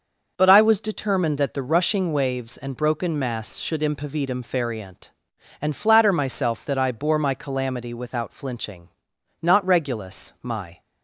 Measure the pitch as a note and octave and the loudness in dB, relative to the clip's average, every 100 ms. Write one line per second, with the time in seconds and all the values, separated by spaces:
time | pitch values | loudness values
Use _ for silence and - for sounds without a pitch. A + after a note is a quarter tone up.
0 | _ _ _ - F#3 G3 A3 G#3+ G#3+ G#3 | _ _ _ 2 8 8 8 4 0 -4
1 | G#3+ F#3+ E3 D3 C#3 C#3+ B2+ E3 F3 G3 | -2 0 2 2 0 -2 0 0 2 -2
2 | F3+ D3 C3 B2+ A#2 - C3+ C3 D3+ D#3 | 0 0 0 -2 -8 -8 -8 -2 0 0
3 | F3 D3+ B2+ A2+ A2 - - D#3 D3 D3 | -2 -2 -2 -2 -6 -10 -6 -2 -2 -2
4 | C#3+ D3 C3 B2+ B2 B2+ A#2+ A2 G2 F2+ | -4 -2 -2 -4 -2 -2 -2 -4 -10 -14
5 | - _ _ _ - - D3+ C#3+ G#3+ A3 | -20 _ _ _ -20 -6 -4 -2 4 6
6 | A3 E3+ C3+ - B2 A2+ - C3 C3 A2+ | 6 2 -2 0 -2 -2 -2 0 0 0
7 | D3+ D#3 D3 C3+ - C3+ C3+ B2+ A#2+ A#2+ | 0 2 0 -2 -4 -2 -2 -4 -6 -8
8 | A#2+ B2 A2+ - C3+ A#2+ - F2+ E2+ _ | -6 -4 -6 -6 -8 -6 -8 -12 -18 _
9 | _ _ _ _ E3 G3 F3+ F3+ C#3 A2+ | _ _ _ _ 2 2 4 2 2 -6
10 | F#2+ - - _ B2 A2 F2 F2 _ _ | -6 -12 -18 _ -6 -6 -6 -14 _ _